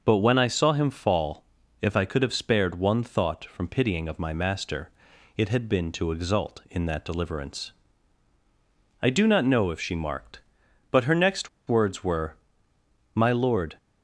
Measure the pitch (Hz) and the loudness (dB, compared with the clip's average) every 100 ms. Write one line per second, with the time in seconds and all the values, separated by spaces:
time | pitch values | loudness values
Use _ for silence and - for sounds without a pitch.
0 | - 107 110 127 123 - 156 147 147 - | 4 4 4 4 2 2 0 2 -2 -2
1 | 110 87 76 78 _ _ _ _ 101 104 | 0 0 -2 -8 _ _ _ _ 0 0
2 | 95 135 127 - - 110 92 87 95 113 | 0 0 0 -2 0 2 2 0 0 0
3 | 117 - 87 78 - - 87 - 120 85 | 0 0 0 -2 -12 -8 -4 -2 -2 -2
4 | 80 78 80 80 92 98 - 71 - _ | -6 -6 -6 -2 -2 -4 -6 -8 -10 _
5 | _ - _ - 104 123 113 98 85 - | _ -20 _ -4 -2 -2 0 -2 -2 -4
6 | 85 82 87 104 - - _ 90 82 78 | -4 -4 0 -2 -2 -12 _ -4 -2 -4
7 | - 85 85 78 69 - - _ _ _ | -6 -6 -4 -6 -8 -12 -14 _ _ _
8 | _ _ _ _ _ _ _ _ _ _ | _ _ _ _ _ _ _ _ _ _
9 | - 131 220 202 127 123 92 80 - 85 | 0 2 4 4 4 4 2 -2 -4 -4
10 | 78 67 - - _ _ _ _ _ 131 | -4 -6 -12 -20 _ _ _ _ _ 2
11 | 120 170 185 190 - _ - 117 104 90 | 4 2 2 0 -12 _ 0 2 2 -2
12 | 92 82 78 - _ _ _ _ _ _ | -4 -2 -4 -10 _ _ _ _ _ _
13 | _ - 113 120 127 110 80 - _ _ | _ 0 2 2 2 0 -2 -8 _ _